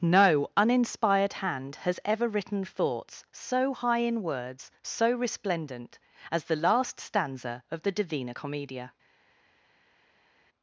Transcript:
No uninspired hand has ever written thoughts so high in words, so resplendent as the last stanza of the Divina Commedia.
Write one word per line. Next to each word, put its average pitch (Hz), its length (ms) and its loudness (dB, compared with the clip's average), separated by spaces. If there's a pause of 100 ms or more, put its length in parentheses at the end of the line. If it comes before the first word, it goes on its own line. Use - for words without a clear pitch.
No 170 540 6
uninspired 208 880 2
hand 139 300 -4 (100)
has 180 180 0
ever 214 240 0
written 202 380 -2
thoughts - 680 -4
so 254 400 0
high 240 280 0
in 233 240 0
words, 131 480 -6 (100)
so 233 340 0
resplendent 165 840 -4 (320)
as 165 140 -2
the 165 100 0
last 190 440 2
stanza 131 720 -4
of 165 140 -8
the 202 80 0
Divina 151 420 -4
Commedia. 135 640 -8 (1700)